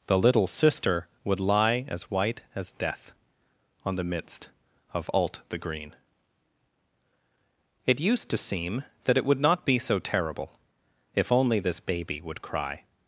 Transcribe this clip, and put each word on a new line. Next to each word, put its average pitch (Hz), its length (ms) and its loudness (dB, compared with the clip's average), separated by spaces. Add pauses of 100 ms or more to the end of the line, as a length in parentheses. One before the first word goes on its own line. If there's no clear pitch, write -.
The 98 100 4
little 104 300 4
sister 92 600 0 (180)
would 98 140 0
lie 107 480 2
as - 240 -8
white 101 300 -2 (140)
as 95 180 -8
death - 400 -6 (720)
on 95 100 -2
the 90 80 -2
midst - 460 -6 (440)
of 87 200 -4
alt 90 360 0
the 85 100 -6
green. 76 340 -8 (1900)
It 131 140 4
used 208 300 0
to 110 80 0
seem 95 460 -2 (220)
that 127 120 4
it 127 80 0
would 135 140 4
not 156 260 2
be 127 140 2
so 104 200 0
terrible 80 600 -4 (560)
if - 160 0
only 123 280 4
this 90 200 0
baby 85 420 -6
would 80 200 -10
cry. 71 420 -6 (240)